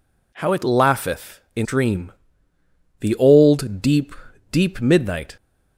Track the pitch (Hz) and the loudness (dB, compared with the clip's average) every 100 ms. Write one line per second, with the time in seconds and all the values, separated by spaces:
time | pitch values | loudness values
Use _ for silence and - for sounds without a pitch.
0 | _ _ _ - 156 185 120 123 135 131 | _ _ _ -10 -6 -4 -2 2 2 0
1 | 92 80 - - _ - 110 131 123 95 | -4 -8 -12 -20 _ -8 -4 -2 -2 -4
2 | 87 _ _ _ _ _ _ _ _ _ | -8 _ _ _ _ _ _ _ _ _
3 | 104 117 131 147 151 147 123 98 123 147 | -6 0 6 6 6 2 -4 -6 -2 -2
4 | 139 - - _ _ 156 185 - 120 170 | -4 -18 -20 _ _ -2 -2 -2 0 0
5 | 110 85 - - _ _ _ | 0 -10 -12 -20 _ _ _